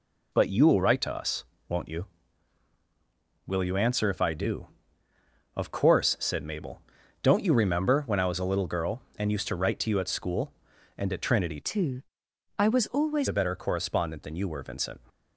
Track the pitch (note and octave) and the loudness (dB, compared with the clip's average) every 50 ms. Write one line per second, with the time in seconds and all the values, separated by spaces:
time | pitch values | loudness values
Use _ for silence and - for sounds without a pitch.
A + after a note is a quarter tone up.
0 | _ _ _ _ _ _ _ A#2 G#2 - F#2+ G#2 C#3+ E3 B2+ F#2+ F2+ G#2 B2+ C3 | _ _ _ _ _ _ _ 2 2 4 4 6 6 6 6 6 4 4 2 2
1 | - - A1+ G1+ - - - - - _ _ _ _ _ F2 F2 - - D#2+ E2 | 0 -6 -6 -6 -6 -6 -8 -8 -10 _ _ _ _ _ -4 -4 -2 -4 -8 -8
2 | F#2+ - _ _ _ _ _ _ _ _ _ _ _ _ _ _ _ _ _ _ | -8 -10 _ _ _ _ _ _ _ _ _ _ _ _ _ _ _ _ _ _
3 | _ _ _ _ _ _ _ _ _ - F#2+ F#2+ F#2 F2+ F#2 F#2+ G#2+ B2 - - | _ _ _ _ _ _ _ _ _ -2 0 0 0 0 2 2 2 2 2 2
4 | A2+ G2+ F#2 - F#2 E2+ D#2+ D2+ G2 A2+ G2 C2 - - - _ _ _ _ _ | 0 0 2 2 0 0 0 -2 -2 -2 -2 -4 -8 -14 -20 _ _ _ _ _
5 | _ _ _ _ _ _ _ _ _ _ _ - F2+ - - - - D#3+ E3 G#2+ | _ _ _ _ _ _ _ _ _ _ _ -6 -6 -6 -4 2 4 4 4 4
6 | - - - - - - - D#2+ D2+ D2+ D2+ D#2 C#2 C2 - - _ _ _ _ | 2 0 -2 -2 -4 -4 -4 -4 -4 -6 -8 -8 -8 -10 -12 -12 _ _ _ _
7 | - _ _ _ - C3 D3 - - G3 C#3+ A#2 G#2+ F#2+ F2 F2 F#2+ G#2 C3+ D3 | -20 _ _ _ 2 2 2 4 4 4 4 4 4 4 2 2 2 2 2 2
8 | C#3+ B2+ G#2 F#2+ F#2 F#2 F2 E2 F#2 F#2 G2 G2 F#2+ E2+ F2 E2+ E2 F2 A2+ C3+ | 2 0 0 0 2 0 0 -2 0 0 0 0 0 0 -2 -2 -2 -2 -4 -6
9 | - _ _ - G#2 G#2 G#2+ G2+ - - G2 F2 F#2 G2 G#2+ - - A2+ G#2 G2 | -10 _ _ -4 -2 -2 0 -2 -2 -4 -2 0 0 0 0 -2 -2 0 0 0
10 | F#2 - - - - F#2 F2 G2+ C#3 - _ _ _ _ _ _ _ _ _ - | 0 -2 -6 -6 -4 -2 -2 -2 -4 -6 _ _ _ _ _ _ _ _ _ -6
11 | G2+ F#2+ F#2+ F2 - - B2+ G#2+ F#2 E2 D#2 D2 _ - - G#3+ F3+ C#3 B2+ C3 | -4 -4 -4 -4 0 0 2 2 2 0 -4 -6 _ -4 -2 -2 -2 -2 -4 -6
12 | - _ _ _ _ _ _ _ _ _ _ - G3+ A3 A3 B3+ A3 - - C#4 | -12 _ _ _ _ _ _ _ _ _ _ 0 0 2 2 0 0 0 -2 -2
13 | D#4 D4+ D4 D4+ C4+ - F2+ G2 F#2 F2+ F#2 - - G2+ F2+ E2+ - - - G2 | -2 0 0 -2 -2 0 0 0 0 0 -2 -2 -2 -2 -2 -2 -4 -2 -2 -2
14 | E2+ E2 D#2+ D2+ - D#2 D#2 F2 G2+ F2+ D#2 C#2+ C2 - B1 B1+ - A1+ A1+ - | -2 -2 -6 -8 -8 -8 -4 -4 -4 -4 -4 -6 -8 -10 -8 -8 -8 -8 -8 -16
15 | - - _ _ _ _ _ | -18 -20 _ _ _ _ _